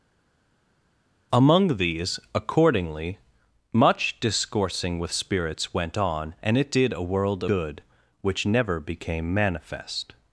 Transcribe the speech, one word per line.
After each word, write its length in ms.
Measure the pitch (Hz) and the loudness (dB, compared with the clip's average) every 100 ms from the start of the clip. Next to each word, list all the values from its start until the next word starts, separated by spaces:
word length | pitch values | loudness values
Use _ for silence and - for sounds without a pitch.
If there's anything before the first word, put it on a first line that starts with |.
| _ _ _ _ _ _ _ _ _ _ _ _ _ | _ _ _ _ _ _ _ _ _ _ _ _ _
Among 440 | 123 139 175 196 110 | 6 6 6 4 2
these, 420 | 87 80 87 - _ | 0 0 -4 -6 _
accordingly, 840 | 107 - - 165 110 85 78 82 101 _ _ _ _ _ | -4 0 4 4 4 -2 -6 -8 -8 _ _ _ _ _
much 480 | 113 151 202 - - | 4 4 2 -4 -4
discoursing 800 | 117 - - 107 92 - 90 85 | -4 -2 -4 -2 -2 -2 -4 -4
with 140 | 85 | -4
spirits 600 | - - 98 82 80 - | -6 -2 -2 -2 -6 -4
went 240 | 95 82 107 | -4 -4 -2
on 380 | 95 78 78 - | -2 -2 -6 -6
and 140 | 110 120 | 0 0
it 160 | 143 | 2
did 180 | 139 127 | 0 0
a 120 | 85 | 0
world 420 | 90 95 101 98 | -2 0 0 -2
good 400 | 90 98 78 73 _ _ _ _ | 0 0 -2 -10 _ _ _ _
which 260 | 95 92 104 | -4 -2 0
never 320 | 117 107 85 | 0 0 -4
became 520 | 76 85 - 82 85 | -4 -8 -6 -4 -2
manifest. 840 | 98 104 82 - 71 - - - - _ | 0 0 0 -8 -14 -10 -12 -12 -20 _